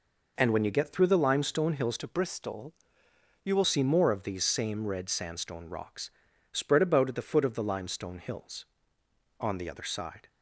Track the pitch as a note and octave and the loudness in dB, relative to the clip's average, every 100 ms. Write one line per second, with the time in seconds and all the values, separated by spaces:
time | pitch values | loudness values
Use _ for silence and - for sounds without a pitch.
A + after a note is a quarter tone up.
0 | _ _ _ - B2 A2 G#2+ A#2 D3+ - | _ _ _ 2 4 4 4 0 -2 2
1 | F3+ F#3 C3+ C#3 C#3+ - D#3+ C#3+ A#2+ - | 4 6 4 2 0 0 -2 0 -2 -2
2 | - E3+ F#3 - A#2 G#2 C3+ _ _ _ | -4 -4 -4 -6 -10 -10 -14 _ _ _
3 | _ _ _ _ F#3+ G3 F#3+ D3 C3 E3 | _ _ _ _ 0 2 2 2 4 4
4 | D#3+ G2+ G2 F#2+ - - A2 G#2 G#2+ F#2+ | 4 2 -4 -4 -2 0 -2 -2 -4 -4
5 | F#2 - F2 E2+ - E2+ E2 E2+ - - | -4 -6 -6 -8 -10 -10 -10 -10 -12 -14
6 | - _ _ _ _ - - C#3+ F#3 D3+ | -14 _ _ _ _ -10 2 4 6 4
7 | C3 B2 - D#3 C3+ A#2 G#2 G2 F#2 - | 2 -2 0 2 2 -2 -2 -2 -4 -8
8 | F#2 F2+ - G#2 - - - _ _ _ | -8 -8 -10 -10 -10 -16 -16 _ _ _
9 | _ _ _ _ A2 F#2 E2+ C#2 - - | _ _ _ _ -4 -2 -6 -8 -10 -8
10 | E2 - _ _ | -10 -12 _ _